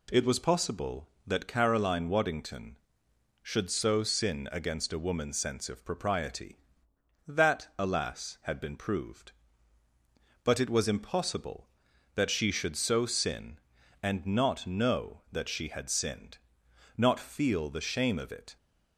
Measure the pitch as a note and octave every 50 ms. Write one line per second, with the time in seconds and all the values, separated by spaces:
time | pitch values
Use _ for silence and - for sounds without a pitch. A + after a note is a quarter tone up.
0 | _ - A#2+ B2 A#2+ B2 B2 - - E3+ F3 E3+ - - G#2+ F2 C#2+ B1+ B1+ C2+
1 | D2 _ _ _ _ G2 F#2 - - - - A#2+ A#2+ A#2 A#2 A2 G#2 F#2 F2+ E2+
2 | E2+ E2 F#2 G#2+ F2 F2+ D#2+ D2+ D2 - - B1 A1+ A1+ B1+ _ _ _ _ _
3 | _ _ _ _ _ _ _ _ _ - - A#2 F#2+ F2+ - - - A2 G#2+ G#2+
4 | G#2+ - - - A2+ G2+ E2 C#2+ C#2 - - F2 D#2 E2+ D#2 D#2 - - - D#2+
5 | D#2+ F2+ F2+ D#2 D2+ D2 D2 - - D#2 C2+ C2 - - B1+ - _ - E2+ -
6 | - G2+ G2+ F2 D#2 C2+ - - - G1+ - _ _ _ _ _ _ _ _ _
7 | _ _ _ _ _ - C#3+ D3+ D#3+ D#3 C#3+ - - - _ - G2 F#2+ F#2 D#2+
8 | C#2+ B1 - - - - - _ _ - D2+ C#2 - D2 C#2+ - - - G#2 E2
9 | B1+ A1 A1 - - - _ _ _ _ _ _ _ _ _ _ _ _ _ _
10 | _ _ _ _ _ _ _ _ _ A#2+ B2 A#2+ B2+ A#2+ A#2 A2+ G#2 A2 G#2 G2+
11 | G#2 - - F#3 - - - - - B1+ - - - _ _ _ _ _ _ _
12 | _ _ _ G#2 G2+ - - - A2+ G#2 F2 - - F2 D2+ - - - A#2 A#2
13 | B2 A#2 - - - F#2+ C2+ G#1+ G#1+ A1 - - _ _ _ _ _ _ - _
14 | - G2 G2 F#2 D#2+ G2 G2 A#2 C3+ B2+ F#2 - - F#2 F2+ G2 A#2 B2+ G#2+ C#2+
15 | A1 G1+ - - _ _ - E2 C#2+ - - - E2 D2+ - D2 C2+ C2+ - -
16 | - D#2+ A#1 - - - - - _ _ _ _ _ _ _ - - - _ -
17 | A2+ B2+ A#2 - - - - - D3 C3 G#2 E2+ D#2 C#2+ C#2+ D#2+ - - - B2
18 | B2+ B2+ G2+ D2 C2+ B1+ - - - - - _ _ _ _ _ _ _ _